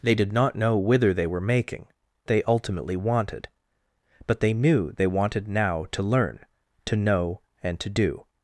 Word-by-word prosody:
They 115 -2 +4
did 105 -2 0
not 125 +4 +2
know 110 0 +2
whither 110 +1 +4
they 85 - -1
were 90 +2 -3
making, 120 +5 -1 0.4
they 110 - +3
ultimately 100 -6 -1
wanted. 115 +2 -2 0.8
But - - 0
they 110 +1 +3
knew 145 +6 +3
they 95 - +1
wanted 100 +2 -1
now 100 -5 -1
to - - -2
learn, 110 +2 +1 0.5
to 110 +1 0
know 100 -3 0 0.2
and 90 -2 -4
to 105 - -5
do. - - -1
105 Hz, 170 wpm, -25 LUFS, 95-115 Hz, 0.8 s, They